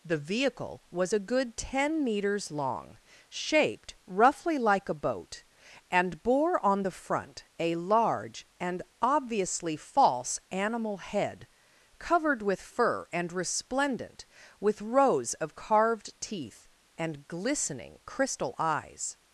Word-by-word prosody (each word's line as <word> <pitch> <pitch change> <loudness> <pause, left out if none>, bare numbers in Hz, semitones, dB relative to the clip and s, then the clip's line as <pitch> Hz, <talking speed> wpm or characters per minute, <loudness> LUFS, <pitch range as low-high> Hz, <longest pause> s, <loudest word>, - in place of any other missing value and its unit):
The 165 -1 -1
vehicle 225 - -2
was 185 +2 -1
a 215 - +4
good 240 +3 -1
ten 290 +3 0
meters 205 -4 -1
long, 145 -4 -5 0.3
shaped 310 -11 +1
roughly 260 - +4
like 200 -6 +3
a 180 - -1
boat, 150 - -5 0.5
and 180 -2 +2
bore 300 +8 +3
on 195 0 +4
the 190 - -2
front - - -5
a 165 +1 0
large 170 - +1
and 180 -1 -3 0.2
obviously 230 - +1
false 130 - +3
animal 210 +2 -2
head 200 +1 -4 0.5
covered 315 -8 +2
with 195 -3 -1
fur 235 -3 0
and 175 +1 -3
resplendent 255 +8 -2 0.4
with 210 +1 +1
rows 235 - +3
of 155 0 -7
carved 220 0 +2
teeth 145 - -9 0.3
and 160 -3 -6
glistening 245 - -3
crystal 270 -2 -2
eyes. - - -2
205 Hz, 120 wpm, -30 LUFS, 175-255 Hz, 0.5 s, a